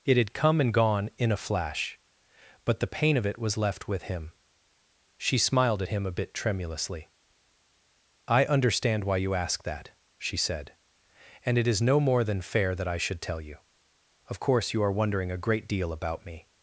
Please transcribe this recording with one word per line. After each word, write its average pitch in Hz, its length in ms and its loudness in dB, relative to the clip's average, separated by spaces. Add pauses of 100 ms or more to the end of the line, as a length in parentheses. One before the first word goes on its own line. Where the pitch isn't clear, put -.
It 131 140 4
had 117 160 2
come 160 260 2
and 123 140 2
gone 107 460 2
in 117 120 2
a 104 60 2
flash, - 600 -4 (640)
but 117 140 0
the 104 80 -2
pain 156 300 2
of 104 100 0
it 101 100 -2
was 110 200 -2
left 104 300 -2
with 98 160 -2
him. 82 280 -6 (840)
She - 220 -2
smiled 120 460 2
at 92 80 -2
him 101 180 -2
a 92 60 -4
bit 95 200 -6
tremulously. 87 760 -4 (1160)
"I 127 200 4
understand 120 580 2
why 95 140 0
you 95 180 0
ask 90 300 -4
that," 76 260 -8 (260)
she - 200 -8
said, 78 360 -4 (720)
"and 120 140 2
it 113 80 2
is 107 140 2
no 131 180 4
more 127 240 4
than 101 180 0
fair 92 360 0
that 90 100 -4
I 87 100 -2
should 90 240 -4
tell 82 200 -6
you. 73 180 -14 (680)
Of - 100 -8
course 123 340 0
you 110 100 0
are 101 80 2
wondering 98 420 0
a 90 120 -6
great 110 220 0
deal 90 240 -2
about 80 340 -6
me. 82 220 -14 (160)